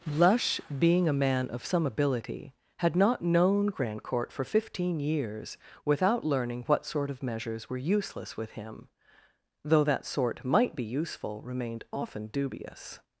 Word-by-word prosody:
Lush, 175 - +4 0.2
being 170 +2 +5
a 150 - +3
man 135 -2 +2
of 120 +1 -7
some 175 -4 +1
ability, 140 0 -2 0.2
had 170 -1 +1
not 205 +7 +4
known 180 +4 +4
Grandcourt 120 - -3
for 135 - -3
fifteen 180 - -1
years 140 -8 -3 0.3
without 185 +11 +3
learning 125 -4 -1
what 150 +4 +2
sort 145 -2 -2
of 135 - -10
measures 115 -2 -5
were 130 - -3
useless 190 +10 -2
with 110 -1 -7
him, 110 +1 -11 0.7
though 150 0 +5
that 145 -1 +1
sort 125 -5 -2
might 235 - +3
be 125 - -3
useful 115 -4 -5
remained 120 -2 -6
often 110 -6 -5
dubious. 135 +5 -6
140 Hz, 150 wpm, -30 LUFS, 120-170 Hz, 0.7 s, being